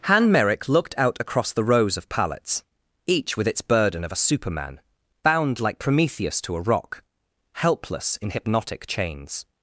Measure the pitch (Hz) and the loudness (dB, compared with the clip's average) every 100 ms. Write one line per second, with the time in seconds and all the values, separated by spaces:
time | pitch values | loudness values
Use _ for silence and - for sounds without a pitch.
0 | - 208 233 175 104 104 - 151 - - | 4 4 6 6 4 0 2 0 0 0
1 | 127 - - 127 - - 110 120 107 90 | 0 0 -2 -2 -2 -2 2 4 4 -2
2 | - - 87 73 - - _ _ _ _ | -4 -2 -2 -4 -6 -8 _ _ _ _
3 | - 180 - - 110 - - 113 107 82 | -2 0 0 -2 -2 -2 2 2 2 0
4 | 85 92 - 147 101 80 69 67 _ _ | -6 -4 -2 -2 -2 -6 -8 -12 _ _
5 | _ _ 156 160 147 123 110 - 139 143 | _ _ 2 2 0 0 -2 -2 0 2
6 | 165 - 87 - - 85 92 110 - - | 2 0 -2 -2 -4 -4 0 0 -2 -18
7 | _ _ _ _ _ - 170 160 - 69 | _ _ _ _ _ -2 0 0 -4 -6
8 | - - 104 113 - 110 - - - - | -6 -6 -6 -4 0 0 -2 -12 -6 -4
9 | 87 71 71 - - _ | -4 -6 -12 -14 -14 _